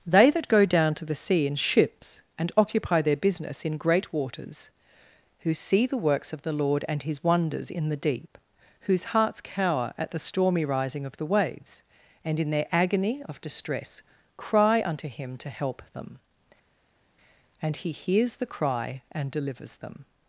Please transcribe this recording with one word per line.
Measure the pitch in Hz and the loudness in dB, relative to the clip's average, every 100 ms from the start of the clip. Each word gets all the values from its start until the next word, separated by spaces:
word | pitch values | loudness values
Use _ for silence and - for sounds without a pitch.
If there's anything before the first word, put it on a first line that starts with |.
They | - 185 262 | 6 8 8
that | 330 - | 6 4
go | 214 | 4
down | 196 170 156 | 6 6 4
to | 151 | 0
the | 156 | -4
sea | 151 - 180 | -4 2 2
in | 143 | 2
ships, | 143 - 240 156 _ - - _ - | 0 2 4 4 _ -14 -14 _ -6
and | 165 - | 2 4
occupy | 208 220 - 170 | 4 0 0 0
their | 151 | 2
business | 147 196 175 151 - | 2 0 -2 -6 -6
in | 156 151 | -4 -2
great | 165 175 - | 2 2 0
waters, | 160 131 - 131 147 - _ _ _ _ _ _ _ | -4 -4 -8 -10 -10 -12 _ _ _ _ _ _ _
who | 165 | -4
see | 160 - 196 | -2 2 2
the | 247 254 | 2 0
works | 160 139 - | 2 0 -2
of | 151 | -8
the | 165 | -4
Lord, | 151 143 143 - | -2 0 0 -2
and | 147 | -4
His | 151 147 | -4 -2
wonders | 170 175 165 135 - | 2 2 2 -2 -6
in | 170 156 | -4 -2
the | 147 | 0
deep; | 151 127 - - _ _ _ _ | 0 -2 -8 -20 _ _ _ _
whose | - 185 | 0 0
hearts | - 220 214 - | 2 0 0 -2
cower | - - 185 143 120 - | -10 -2 0 0 -2 -6
at | 160 | -6
the | 160 | -4
stormy | - - 185 175 | -2 0 2 2
rising | 147 135 131 147 | 0 0 -2 -4
of | 139 - | -8 -8
the | |
waves, | 156 208 151 - - - _ _ _ _ | 0 0 0 -4 -14 -16 _ _ _ _
and | 165 156 | -4 0
in | 151 | 0
their | 151 - | 0 0
agony | 170 180 196 190 277 277 | 0 2 2 0 -4 -8
of | 143 | -12
distress | 151 - - 127 - - _ _ _ - | -8 -8 -6 -6 -6 -14 _ _ _ -16
cry | - 214 214 226 | 0 4 4 2
unto | - 151 147 | 0 -6 -8
Him | - 131 127 | -10 -10 -8
to | 139 | -12
help | - 139 - - | -4 -6 -6 -12
them; | - - 131 _ _ _ _ _ _ _ _ _ _ _ _ _ _ | -12 -12 -16 _ _ _ _ _ _ _ _ _ _ _ _ _ _
and | 156 151 | -6 -4
He | 175 | -8
hears | 147 - 196 240 - | -6 0 2 2 -4
the | 254 | -8
cry, | - 147 123 120 131 _ | -2 -2 -2 -6 -10 _
and | 160 139 | -6 -4
delivers | 151 139 123 113 - | -4 -4 -8 -12 -12
them. | - - 135 _ | -14 -16 -20 _